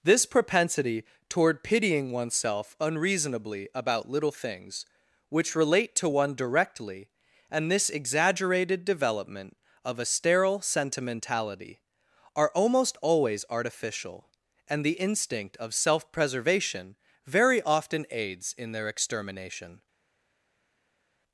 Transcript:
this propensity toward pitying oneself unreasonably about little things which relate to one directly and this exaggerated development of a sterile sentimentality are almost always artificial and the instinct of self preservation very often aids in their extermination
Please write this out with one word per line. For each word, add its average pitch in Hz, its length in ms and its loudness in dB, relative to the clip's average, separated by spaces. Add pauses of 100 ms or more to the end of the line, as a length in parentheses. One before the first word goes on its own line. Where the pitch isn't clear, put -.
this 202 220 6
propensity 151 760 2 (260)
toward 160 340 2
pitying 170 480 2
oneself 117 720 -4
unreasonably 151 920 -2
about 120 340 -2
little 147 220 0
things 95 560 -10 (420)
which 160 260 0
relate 160 420 4
to 175 120 2
one 143 280 2
directly 120 760 -2 (420)
and 156 180 0
this 196 200 2
exaggerated 180 960 0
development 107 720 -2 (260)
of 123 160 -6
a 120 60 -4
sterile 190 560 2
sentimentality 117 1200 -6 (520)
are 151 220 2
almost 240 460 2
always 143 480 2
artificial 113 800 -6 (400)
and 147 160 -2
the 160 140 2
instinct 180 580 -2
of 113 160 -8
self 160 380 2
preservation 127 840 0 (300)
very 220 380 4
often 156 460 0
aids 95 480 -6
in 117 140 -8
their 110 160 -4
extermination 98 960 -8 (1500)